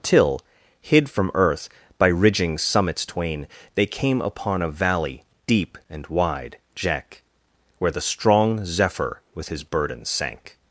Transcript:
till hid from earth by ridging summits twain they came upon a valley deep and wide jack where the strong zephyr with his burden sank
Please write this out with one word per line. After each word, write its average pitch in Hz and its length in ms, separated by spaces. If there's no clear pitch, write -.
till 76 380
hid 147 280
from 95 240
earth 82 360
by 95 100
ridging 87 500
summits 90 480
twain 80 420
they 104 100
came 131 360
upon 98 400
a 82 80
valley 80 540
deep 107 300
and 76 180
wide 78 500
jack - 460
where 87 140
the - 100
strong 107 640
zephyr 85 560
with 85 140
his 78 140
burden 76 420
sank - 520